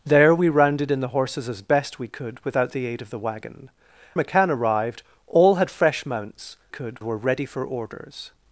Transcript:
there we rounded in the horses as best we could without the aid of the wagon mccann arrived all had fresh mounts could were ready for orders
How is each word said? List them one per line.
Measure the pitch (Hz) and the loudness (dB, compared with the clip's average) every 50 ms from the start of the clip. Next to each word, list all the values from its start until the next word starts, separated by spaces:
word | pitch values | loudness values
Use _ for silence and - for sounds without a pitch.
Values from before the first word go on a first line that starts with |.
| _ | _
there | 147 147 143 147 156 170 | 4 6 8 8 8 6
we | 170 180 170 | 4 2 2
rounded | 147 147 143 143 147 143 147 139 | 4 4 4 4 2 -2 -2 -2
in | 143 135 | -2 -2
the | 131 123 | -2 -2
horses | 123 135 131 127 - 147 120 | -2 -2 -2 -2 -6 -8 -8
as | 123 117 98 | -8 -10 -10
best | 101 - 147 143 135 - - - | -2 0 0 0 0 -4 -12 -12
we | 127 | -12
could | 107 - - 135 113 127 - _ | -12 -10 -12 -12 -12 -12 -8 _
without | 143 120 135 127 120 | -2 -2 0 -2 -2
the | - 135 127 | -4 -6 -6
aid | 120 120 117 | -6 -8 -10
of | 120 110 | -10 -12
the | - 110 | -12 -8
wagon | 101 113 107 110 - - - - 131 127 _ _ _ _ _ _ - _ | -6 -8 -8 -8 -14 -16 -16 -18 -20 -20 _ _ _ _ _ _ -20 _
mccann | _ 175 151 - - 190 190 180 | _ -4 -4 2 2 2 4 4
arrived | 147 117 117 110 107 107 110 117 117 - _ _ _ _ _ | 2 0 0 0 0 0 -2 -4 -6 -12 _ _ _ _ _
all | _ - 165 180 196 196 | _ 4 6 6 6 6
had | 175 190 - | 4 -2 -4
fresh | - - 170 156 143 - - | 0 0 0 2 2 -2 -8
mounts | 143 123 110 104 - - - - - - _ _ | -6 -6 -6 -6 -10 -14 -18 -20 -20 -20 _ _
could | _ - - 135 113 123 - 107 | _ -14 -12 -10 -12 -10 -10 -6
were | 117 113 | -6 -6
ready | 107 113 131 127 127 139 | -2 -2 -2 -2 -2 -4
for | - - 135 131 | -8 -8 -10 -8
orders | 135 131 120 110 107 - - - - - - - - _ _ _ _ | -6 -6 -8 -8 -10 -12 -16 -16 -18 -18 -18 -18 -20 _ _ _ _